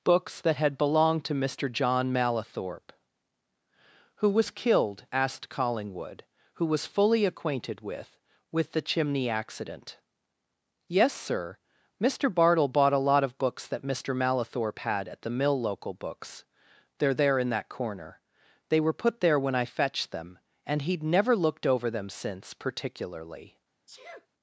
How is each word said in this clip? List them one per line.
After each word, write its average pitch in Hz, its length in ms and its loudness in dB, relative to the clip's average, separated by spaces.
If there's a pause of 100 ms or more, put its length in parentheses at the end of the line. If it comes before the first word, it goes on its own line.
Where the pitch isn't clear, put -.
"Books - 380 2
that 156 140 2
had 143 240 0
belonged 156 460 4
to 147 100 -2
Mister 139 340 -2
John 127 420 0
Mallathorpe, 117 800 -2 (1200)
who 208 160 2
was 214 180 2
killed?" 127 640 0
asked 131 360 -2
Collingwood, 104 800 -4 (300)
who 170 100 -2
was 156 220 -2
fully 214 360 2
acquainted 143 580 -4
with - 360 -10 (340)
with 160 200 -2
the 160 100 0
chimney 143 480 0
accident. 110 720 -6 (880)
"Yes, 196 260 4
sir, 90 460 -6 (400)
Mister 254 320 0
Bartle 165 360 4
bought 139 260 4
a 135 120 2
lot 139 180 6
of 131 140 -4
books - 300 -2
that - 160 -6
Mister 135 320 -4
Mallathorpe 127 640 0
had 101 280 -2
at 87 140 -14
the 117 80 -6
Mill 135 320 0
local 101 320 -4
books. - 520 -10 (520)
They're 139 160 0
there 139 240 2
in 123 140 0
that 110 180 -4
corner: 98 520 -8 (480)
they 160 100 4
were 156 140 2
put 233 260 -2
there 156 200 4
when 135 140 0
I 123 120 2
fetched - 440 -4
them, 87 300 -12 (260)
and 151 160 -2
he'd 156 220 -4
never 196 320 2
looked 160 320 0
over 123 240 2
them 101 180 -6
since, 101 460 -8
particularly." 90 1040 -8 (840)